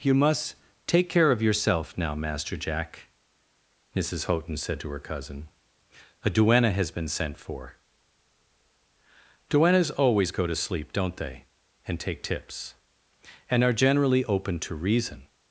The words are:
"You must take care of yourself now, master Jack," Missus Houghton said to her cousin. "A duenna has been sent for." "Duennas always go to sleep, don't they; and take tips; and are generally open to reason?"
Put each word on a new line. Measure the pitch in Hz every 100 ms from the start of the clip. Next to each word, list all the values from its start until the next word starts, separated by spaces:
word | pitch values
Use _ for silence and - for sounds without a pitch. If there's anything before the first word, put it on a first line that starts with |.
"You | 139
must | 135 147 151 - - _ _ -
take | 175 175
care | 175 156
of | 113
yourself | 110 104 - 87 78
now, | - 80
master | 76 78 76 - 80
Jack," | - 78 80 - - _ _ _ _ _ _ _ _
Missus | 95 90 87
Houghton | - 82 78 73
said | - 78
to | 76
her | 71
cousin. | - 76 69 69 76 _ _ _ _ - - _
"A | 107
duenna | 90 107 120 117
has | 92 85
been | - 80
sent | - 78 73
for." | - 69 64 - _ _ _ _ _ _ _ _ _ _ _ _ _ _ _ _ _
"Duennas | 147 165 185 151
always | - 135 107 92
go | - 87
to |
sleep, | 82 - 87 76
don't | 104 92 -
they; | 69 65 _ _ _ _ -
and | 85
take | - 85
tips; | - 78 - - - - _ _ _ _ - - _
and | 120
are | 123
generally | 113 131 143 139 127
open | 123 98 - 85
to | -
reason?" | 78 90 117 113 71 67 _ _